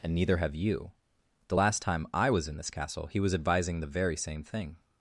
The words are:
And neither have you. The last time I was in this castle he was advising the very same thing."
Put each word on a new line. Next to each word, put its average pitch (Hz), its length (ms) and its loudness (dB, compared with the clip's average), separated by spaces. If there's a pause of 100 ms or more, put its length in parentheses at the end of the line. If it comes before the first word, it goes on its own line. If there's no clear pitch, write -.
And 82 120 0
neither 90 220 4
have 78 180 0
you. 92 360 -2 (560)
The - 80 0
last 101 300 4
time 80 300 0
I 120 180 2
was 85 160 2
in 73 100 -8
this 73 160 -10
castle 78 360 -6
he 101 120 -2
was 98 140 2
advising 87 480 0
the 78 60 -4
very 85 300 0
same 78 260 -8
thing." 82 340 -8 (240)